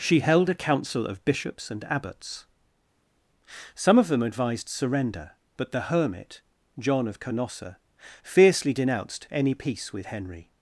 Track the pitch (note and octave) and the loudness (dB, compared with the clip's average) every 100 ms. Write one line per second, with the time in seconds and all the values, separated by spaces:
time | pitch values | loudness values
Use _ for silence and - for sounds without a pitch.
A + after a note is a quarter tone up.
0 | - E3 D3+ E3 F3+ F3+ - C#3 - - | 4 2 6 4 4 -2 0 0 0 -4
1 | A2 G2 - C#3 - - - G#2+ - C#3+ | -4 -2 -2 -2 -4 -12 -12 -12 -6 -6
2 | F#2 - - - _ _ _ _ _ _ | -6 -14 -16 -16 _ _ _ _ _ _
3 | _ _ _ _ _ - - - - A#3 | _ _ _ _ _ -20 -18 0 6 6
4 | F3+ C3 A#2 A2 A#2+ A#2 - - C3 C#3 | 6 2 0 0 -2 -2 -8 -4 -2 0
5 | B2 F2+ D2+ _ _ - B2+ B2+ - E3+ | -2 -4 -12 _ _ -8 -4 -4 0 0
6 | C#3+ F2+ - - _ _ _ - A#2+ C3+ | 0 -4 -14 -20 _ _ _ -4 0 0
7 | A#2 G2 - A2+ B2 - F2+ F2+ _ _ | 0 -6 -6 -4 -6 -8 -14 -16 _ _
8 | - - - - F#3+ F3 C#3+ C3 C3 A#2 | -20 -20 0 8 8 8 0 0 0 0
9 | F#2 - - D3 C#3 C3 - G#2+ - G2+ | -4 -14 -6 0 0 0 -4 -6 -8 -10
10 | F#2 A2 F#2 E2+ E2+ _ | -8 -8 -8 -12 -18 _